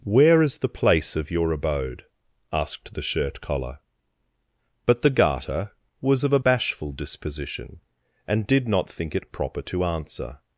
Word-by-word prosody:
'Where 145 +10 +7
is 150 -4 +3
the - - -2
place 80 -1 +3
of 80 -1 -3
your 85 -1 0
abode?' 70 -5 -3 0.5
asked - - -3
the - - -5
shirt 70 - -2
collar. 65 -1 -5 1.1
But 120 0 +3
the 150 - +7
garter 75 - +1 0.3
was 135 0 +3
of 140 0 +1
a 140 - +6
bashful 125 - +1
disposition, 75 +1 -5 0.5
and 105 0 0
did 135 -2 +3
not 95 -4 +1
think 80 -2 -7
it - - -4
proper - - -5
to 90 0 -2
answer. 80 -5 -5
85 Hz, 155 wpm, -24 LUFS, -, 1.1 s, Where